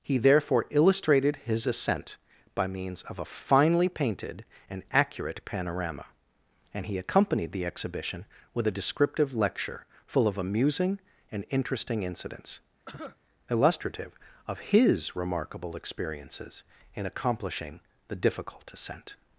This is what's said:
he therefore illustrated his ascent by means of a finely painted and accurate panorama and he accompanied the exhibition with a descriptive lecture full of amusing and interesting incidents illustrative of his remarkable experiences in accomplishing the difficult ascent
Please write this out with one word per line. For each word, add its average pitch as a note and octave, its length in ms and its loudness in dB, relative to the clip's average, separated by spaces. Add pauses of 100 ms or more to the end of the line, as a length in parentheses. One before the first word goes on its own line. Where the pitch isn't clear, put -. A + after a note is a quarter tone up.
he C3+ 140 0
therefore C3+ 540 6
illustrated D3 680 4
his A2+ 300 0
ascent - 500 -2 (380)
by F#2+ 120 0
means F#2 360 -6
of - 160 -10
a D#2+ 60 -4
finely E3 640 4
painted G#2+ 560 -4 (260)
and G2 220 -8
accurate G#2 540 -2
panorama F2 640 -4 (680)
and G2+ 140 -6
he G2+ 100 -4
accompanied F#2 540 2
the F#2 140 -2
exhibition F2 600 -6 (280)
with A#2 120 -2
a G2+ 120 0
descriptive C#3 580 0
lecture - 500 -2 (200)
full A#2 220 2
of G2 100 0
amusing C#3 640 0 (320)
and G2+ 180 -6
interesting B2 540 -2
incidents - 560 -8 (880)
illustrative A#2+ 640 0 (340)
of G2+ 120 -6
his G3+ 560 4
remarkable F2 600 -4
experiences D#2 880 -8 (300)
in G2+ 140 -6
accomplishing F#2 760 -4 (280)
the G#2 60 -6
difficult - 580 -2
ascent - 420 -10 (240)